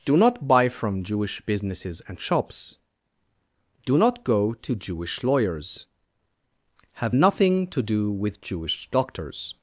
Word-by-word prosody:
Do 140 - +4
not 220 - +5
buy 125 -2 +7
from 105 -6 -4
Jewish 105 +1 -3
businesses 95 -4 -4
and - - -12
shops! - - -2 1.1
Do 135 +3 +3
not 240 +4 +3
go 105 0 +2
to 120 +2 -4
Jewish 90 0 -5
lawyers! 110 - 0 1.1
Have 125 - -1
nothing 185 +5 +4
to 140 -7 -2
do 105 -1 0
with 105 0 -4
Jewish 80 -4 -4
doctors - - -2
110 Hz, 130 wpm, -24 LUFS, 100-140 Hz, 1.1 s, buy